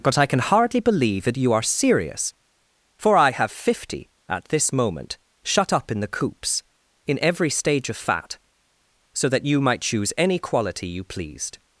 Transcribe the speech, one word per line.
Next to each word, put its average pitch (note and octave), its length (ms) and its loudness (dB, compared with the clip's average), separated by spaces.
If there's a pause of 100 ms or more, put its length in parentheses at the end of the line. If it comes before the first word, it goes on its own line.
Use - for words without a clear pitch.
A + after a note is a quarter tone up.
But C3+ 140 2
I D3 80 6
can C3+ 140 0
hardly A#3 400 2
believe B2+ 460 0
that C3 120 0
you B2+ 160 2
are A2 80 2
serious, - 720 0 (640)
for G#3 200 4
I D3 140 6
have A#2 200 -2
fifty, - 580 -4 (180)
at - 180 -6
this - 280 0
moment, G2+ 440 -2 (260)
shut - 280 2
up D#3 200 -2
in G#2+ 80 -2
the G2+ 80 -2
coops, - 560 -4 (420)
in C#3 140 -2
every E3+ 300 0
stage C#3+ 400 -2
of A2+ 80 -6
fat, - 400 -4 (760)
so - 160 0
that C3 160 0
you C#3+ 160 2
might B2+ 200 2
choose G#2 360 -2
any F3+ 220 2
quality G2+ 480 -2
you F2+ 160 -6
pleased. - 560 -10 (220)